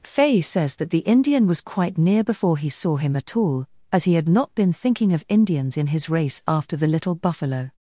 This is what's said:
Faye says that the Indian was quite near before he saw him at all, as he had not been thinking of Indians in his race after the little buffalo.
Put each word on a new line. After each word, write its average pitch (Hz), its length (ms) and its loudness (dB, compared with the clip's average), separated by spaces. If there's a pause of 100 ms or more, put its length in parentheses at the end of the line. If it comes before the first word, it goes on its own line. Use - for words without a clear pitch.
Faye 277 380 2
says 151 360 -2
that 156 140 -6
the 165 100 0
Indian 254 460 2
was 175 160 0
quite 185 360 -4
near 196 260 2
before 180 340 0
he 147 120 -4
saw 156 260 -2
him 143 200 -2
at - 200 -6
all, 143 300 -2 (260)
as 185 120 0
he 180 100 2
had 160 140 0
not 214 280 2
been 190 160 2
thinking 220 420 0
of 156 140 -2
Indians 170 480 0
in 147 120 0
his 156 220 -2
race 160 380 -2
after 156 280 -2
the 151 120 0
little 160 280 -2
buffalo. 135 540 -4 (240)